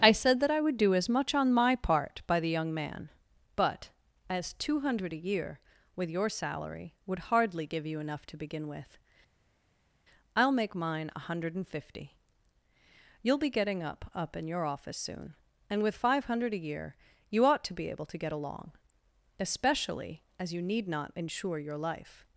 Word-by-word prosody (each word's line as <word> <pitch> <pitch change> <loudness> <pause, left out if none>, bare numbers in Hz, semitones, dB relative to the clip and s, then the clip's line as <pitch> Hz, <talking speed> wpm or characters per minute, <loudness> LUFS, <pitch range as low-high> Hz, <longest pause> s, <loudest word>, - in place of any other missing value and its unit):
I 220 0 +14
said 255 +3 +5
that 285 - +4
I 305 0 +4
would 305 -4 +2
do 205 -4 +6
as 180 -1 +3
much 260 +4 +3
on 270 -3 +6
my 245 +1 +7
part 160 - +1
by 170 -1 +4
the 165 0 0
young 160 -1 0
man; 155 -2 -5 0.5
but - - +1 0.4
as 180 -2 -2
two 300 0 0
hundred 230 - -1
a 155 - -7
year, 175 -6 -2 0.4
with 180 -1 -2
your 185 +6 +1
salary, 80 - -5
would 185 -3 -5
hardly 220 -9 +3
give 160 0 -4
you 155 0 -4
enough 150 -1 -6
to 155 - -13
begin 155 0 -7
with, 145 -2 -12 1.4
I'll 250 +5 +7
make 220 -6 +1
mine 160 -2 -2
a - - -8
hundred 170 0 -4
and 190 -1 -3
fifty. 155 -4 -11 1.1
You'll 265 +5 +4
be 300 -1 +2
getting 205 -6 +1
up 145 -3 -8
up 170 -4 -5
in 160 - -6
your 170 -1 -1
office 140 -2 -5
soon, - - -7 0.4
and 205 +1 +2
with 215 0 +2
five 260 +3 +3
hundred 235 -1 0
a 205 - -1
year 150 - -7 0.3
you 225 +4 +6
ought 290 +1 +7
to 185 - -4
be 175 -2 -5
able 155 -1 -7
to 170 - -9
get 155 -1 -3
along; 155 +4 -7 0.7
especially 195 - 0
as 180 -2 -5
you 175 - -3
need 205 +2 -1
not 150 -3 -3
insure 170 -1 -4
your 150 0 -7
life. 165 +1 -6
175 Hz, 190 wpm, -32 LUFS, 155-230 Hz, 1.4 s, I